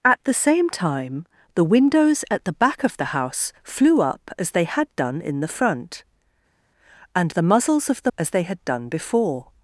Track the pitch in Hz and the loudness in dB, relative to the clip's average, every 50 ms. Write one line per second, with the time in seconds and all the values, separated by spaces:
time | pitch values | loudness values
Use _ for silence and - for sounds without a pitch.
0 | - 254 - _ _ 269 254 - - 285 311 349 349 339 - - 175 160 139 135 | 4 2 2 _ _ -2 -2 0 2 2 2 2 2 0 -2 -2 -2 -2 -2 -4
1 | 131 127 131 143 170 _ _ _ _ _ _ 180 170 160 208 254 269 285 285 311 | -6 -6 -8 -10 -10 _ _ _ _ _ _ 0 2 4 4 4 4 4 4 4
2 | 302 302 302 - - - 214 - _ 190 156 _ 226 254 - - - 247 - - | 4 4 2 0 -2 -4 -6 -4 _ -8 0 _ 0 0 2 0 -4 -4 -2 -4
3 | 139 117 143 143 127 127 - - - - _ _ _ - - - 262 311 330 277 | -6 -4 -2 -4 -4 -4 -4 -6 -6 -6 _ _ _ -14 0 2 4 4 6 4
4 | 160 135 - - _ - - - 185 - - 180 170 - - 294 302 _ _ - | 2 0 -2 -6 _ -18 -8 -8 -8 -2 0 -2 -2 0 -2 -4 -4 _ _ -4
5 | 135 123 131 160 - - 143 139 151 156 - - 254 226 160 120 - - - - | -4 -4 -4 -6 -6 -6 -4 -4 -6 -6 -4 -2 -2 -2 -2 -4 -8 -14 -18 -20
6 | _ _ _ _ _ _ _ _ _ _ _ _ _ _ _ _ _ _ - - | _ _ _ _ _ _ _ _ _ _ _ _ _ _ _ _ _ _ -20 -20
7 | - _ _ 180 175 156 - 180 165 175 202 240 - - 302 294 - - 262 - | -20 _ _ -2 -2 0 0 2 4 4 4 4 4 2 0 0 0 0 -4 -2
8 | _ 254 - - 165 - - 190 170 165 196 - _ - 131 120 120 120 156 156 | _ -4 -2 -2 -6 -2 -2 -2 -2 -2 -8 -8 _ -6 -4 -4 -4 -6 -6 -8
9 | - - - 233 226 180 139 127 - - _ _ | -4 -2 0 0 0 0 -4 -6 -8 -14 _ _